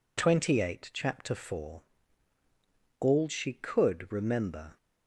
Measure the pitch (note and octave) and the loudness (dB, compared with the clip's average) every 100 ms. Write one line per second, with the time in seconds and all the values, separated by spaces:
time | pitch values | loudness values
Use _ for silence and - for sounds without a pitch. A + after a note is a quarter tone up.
0 | _ - E3+ E3 - B2+ F2+ E2+ - - | _ 0 2 4 4 2 2 -4 -12 -4
1 | C#3 - - B2 - E2+ D2+ E2 _ _ | -4 -4 -6 -6 -4 -8 -8 -14 _ _
2 | _ _ _ _ _ _ _ _ _ _ | _ _ _ _ _ _ _ _ _ _
3 | C3 D3 D#3 - - B2 - - C#3+ F2 | 4 4 2 -4 -8 -8 -2 2 2 2
4 | F#2 G#2 G#2+ A#2+ G2+ D#2 D#2 _ _ _ | -6 -4 0 0 -2 -6 -14 _ _ _